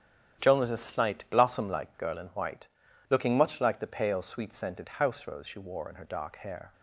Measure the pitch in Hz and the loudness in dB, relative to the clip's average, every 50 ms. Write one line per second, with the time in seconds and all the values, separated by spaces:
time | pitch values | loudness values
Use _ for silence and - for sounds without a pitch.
0 | _ _ _ _ _ _ _ _ - 135 139 139 127 117 117 110 - - - - | _ _ _ _ _ _ _ _ 6 6 6 6 4 0 -2 -4 -6 -4 0 0
1 | 117 107 95 - - _ - 117 123 123 - - 110 98 92 76 - - _ - | 0 0 0 -4 -10 _ 8 8 8 8 6 -4 -4 -2 -2 -4 -4 -8 _ -6
2 | 85 82 82 85 90 92 - 101 87 82 - - - _ _ _ _ _ - _ | -4 -4 -4 -6 -8 -8 -6 -4 -4 -4 -6 -10 -20 _ _ _ _ _ -20 _
3 | _ _ 135 127 - 123 120 131 151 - - - 131 113 107 - 110 - - - | _ _ 0 2 4 2 6 6 4 4 4 0 0 0 0 0 -8 -8 -4 -2
4 | 113 104 101 92 90 - - - 110 101 - - 110 95 90 - 90 - - - | 0 0 0 0 -4 -6 -8 -8 -8 -8 -8 -6 -6 -6 -6 -8 -12 -14 -2 0
5 | 147 131 113 - - - 76 73 - - - 104 95 92 92 85 76 - - 95 | 0 0 0 -6 -12 -12 -12 -12 -14 -14 -14 -14 -12 -10 -8 -8 -8 -8 -12 -14
6 | 82 - - 85 76 - - - - 101 90 - - 92 _ _ | -10 -8 -6 -6 -6 -8 -12 -12 -12 -10 -10 -10 -14 -18 _ _